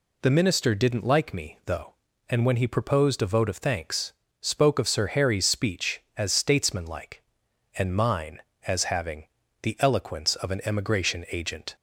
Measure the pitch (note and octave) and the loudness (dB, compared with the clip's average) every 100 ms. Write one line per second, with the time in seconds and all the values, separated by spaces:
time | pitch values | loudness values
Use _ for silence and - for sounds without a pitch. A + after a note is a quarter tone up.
0 | _ _ C3 D3 F#3 - B2 G#2 B2 A#2+ | _ _ 2 4 4 2 2 2 2 0
1 | G#2 D3 - F#2 D#2 - - E2+ - _ | 2 2 2 -8 -10 -14 -4 -4 -4 _
2 | _ _ - A#2+ A#2+ A#2+ B2 - - C#3 | _ _ -4 0 2 2 0 -2 2 2
3 | C#3+ B2 G2+ A2 G#2 - - F#2+ D2+ - | 4 2 0 2 0 -2 -2 -4 -4 -6
4 | - _ _ _ - - D3+ C#3+ A2+ - | -6 _ _ _ -8 4 4 4 0 0
5 | G2+ C#3+ C#3 G#2 - - A#2 E2+ - - | 0 2 2 2 0 0 -2 -2 -6 -6
6 | _ - G2+ - - C#3+ - F#2+ E2 D#2 | _ -6 -2 0 2 2 2 -4 -8 -12
7 | - - _ _ _ _ _ - F#2+ F#2 | -12 -20 _ _ _ _ _ -2 0 2
8 | A#2 F#2 D#2 D#2 _ _ - F#2 - F2+ | 2 0 -4 -14 _ _ -4 -2 0 -2
9 | E2 D2+ - _ _ _ - - C#3 A2+ | -4 -10 -14 _ _ _ -6 0 2 2
10 | - E2 E2+ - F2+ F#2+ - G#2 G2 G#2+ | -4 -6 -4 -4 -4 -4 -2 -4 0 0
11 | F2+ F2 E2+ F2 D#2+ D#2+ - - | 0 -4 -8 -6 -6 -10 -14 -14